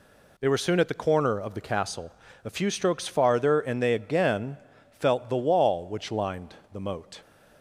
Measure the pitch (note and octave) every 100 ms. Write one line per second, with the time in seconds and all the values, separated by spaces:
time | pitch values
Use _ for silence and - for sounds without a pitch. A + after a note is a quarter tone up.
0 | _ _ - _ C3+ C3+ - F3+ D#3 D3+
1 | - D#3 C#3 G#2 G#2 G2+ - G#2 F#2+ -
2 | E2 - - - G#2+ - G3 - F#3 E3+
3 | - - B2 A#2+ C#3+ D3+ C3+ A#2+ B2 A2+
4 | G#2 D#3+ E3+ G#2 B2 C#3 - - _ _
5 | C#3 B2 A#2+ B2+ B2+ F3+ B2+ F2 F2+ G#2+
6 | - G#2+ G2 F#2 E2+ - _ G2+ G2 F2
7 | D#2 - - _ _ _